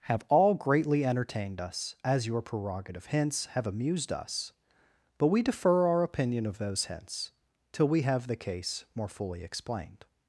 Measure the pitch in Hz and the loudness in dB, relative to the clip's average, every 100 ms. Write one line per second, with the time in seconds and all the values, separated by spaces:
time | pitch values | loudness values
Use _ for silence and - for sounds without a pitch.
0 | - 117 - 151 196 196 135 143 151 147 | 0 -2 4 6 6 4 2 2 4 2
1 | 131 123 123 110 98 92 90 - - - | 2 0 -2 -4 -6 -6 -8 -8 -10 -4
2 | 127 135 113 117 113 110 101 95 98 90 | 0 0 0 -4 -2 -4 -4 -6 -8 -12
3 | - 151 147 - - 131 110 98 135 175 | -2 0 0 -2 -4 -2 -2 -2 -2 -2
4 | - 76 - - - _ _ _ _ _ | -4 -6 -6 -10 -10 _ _ _ _ _
5 | _ _ 151 214 240 - 185 180 175 170 | _ _ 4 4 2 2 4 6 4 4
6 | 170 - 123 120 110 98 101 95 - 82 | 2 0 0 0 -2 -4 -4 -4 -6 -8
7 | - - - _ _ _ _ - 147 165 | -10 -12 -12 _ _ _ _ 0 2 4
8 | 135 127 123 113 - 90 87 - - 117 | 2 0 -2 -6 -4 -6 -6 -10 -10 -8
9 | 104 - 98 87 85 - - 110 - 95 | -8 -6 -8 -8 -10 -12 -8 -8 -8 -18
10 | - _ | -20 _